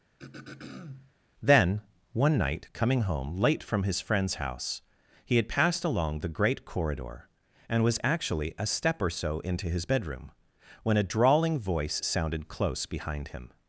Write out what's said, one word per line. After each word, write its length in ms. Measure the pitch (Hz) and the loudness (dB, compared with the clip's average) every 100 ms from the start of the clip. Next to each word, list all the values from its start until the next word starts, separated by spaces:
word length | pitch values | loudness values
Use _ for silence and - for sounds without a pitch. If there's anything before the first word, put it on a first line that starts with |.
| _ _ 135 143 - - - - 156 - - _ _ _ | _ _ -18 -16 -16 -16 -14 -12 -12 -14 -18 _ _ _
Then, 400 | 110 139 90 104 - _ _ | 6 6 6 2 -4 _ _
one 260 | 110 143 147 | 0 2 4
night, 300 | 69 82 - | 2 0 -6
coming 300 | - 117 131 | 0 2 2
home 340 | 101 76 67 87 | 0 -2 -2 2
late 260 | 120 - | 2 2
from 200 | - 104 | -2 0
his 180 | 98 - | 0 -2
friend's 340 | - 104 95 | 0 0 0
house, 460 | - 67 64 - - _ _ _ - | -2 -6 -6 -10 -10 _ _ _ -20
he 120 | - 120 | 0 0
had 120 | 113 | 2
passed 360 | - 165 170 | 0 0 0
along 360 | 170 107 80 76 | -2 0 0 0
the 80 | 87 | -4
great 360 | 80 107 135 | 2 2 2
corridor, 640 | - 92 80 67 62 58 - _ _ _ - | -4 -2 -2 -2 -6 -12 -18 _ _ _ -2
and 140 | 113 | 2
was 160 | 113 117 | 2 2
actually 500 | - 165 - 80 78 - | -2 -2 -2 -2 -2 -4
a 80 | 104 | -4
step 360 | - 160 160 | -2 -2 0
or 80 | 90 | -2
so 300 | - 78 78 | 0 -2 -2
into 280 | 90 90 85 | -2 -2 -2
his 180 | 85 | -4
bedroom, 480 | 78 131 85 64 65 _ _ _ - - | 0 -2 -2 -10 -12 _ _ _ -20 -6
when 140 | 110 107 | 2 2
a 60 | |
drawling 560 | 95 110 123 151 165 151 | 2 4 4 6 2 0
voice 420 | 98 82 76 - | 0 0 -2 -4
sounded 460 | - 92 80 78 - | -2 0 0 -2 -6
close 380 | - 92 67 - | -2 -2 -2 -6
behind 420 | 80 - 73 73 | -6 -4 -6 -8
him. 240 | 65 62 _ | -12 -16 _